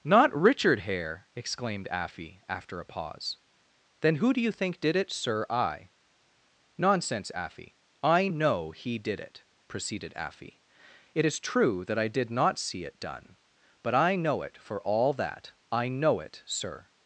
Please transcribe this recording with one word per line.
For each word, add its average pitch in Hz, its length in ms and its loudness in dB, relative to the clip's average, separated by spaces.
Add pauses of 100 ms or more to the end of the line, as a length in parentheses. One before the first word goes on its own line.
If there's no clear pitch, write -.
"Not 214 300 8
Richard 160 460 4
Hare!" 85 560 -4
exclaimed 110 540 -6
Afy, 87 600 -6
after 92 300 -8
a 85 60 -10
pause. - 520 -10 (640)
"Then 156 140 6
who 220 180 2
do 254 80 2
you 226 100 0
think 185 280 -4
did 160 160 2
it, 190 160 0
sir 107 360 -2
I?" 104 420 -2 (880)
"Nonsense, 165 540 0
Afy." - 440 -10 (260)
"I 170 260 4
know 139 460 0
he 117 260 -6
did 104 220 -4
it," - 240 -16 (240)
proceeded 95 480 -8
Afy. - 460 -10 (540)
"It 156 100 2
is 151 160 0
true 113 460 0
that 110 120 -2
I 110 100 0
did 117 220 -2
not 135 280 0
see 87 260 -6
it - 160 -12
done, 69 360 -12 (460)
but 117 120 0
I 170 220 4
know 147 260 0
it - 160 -10
for - 240 -8
all 117 320 2
that. - 380 -6 (200)
I 120 160 0
know 131 320 2
it, - 240 -14
sir." - 440 -8 (160)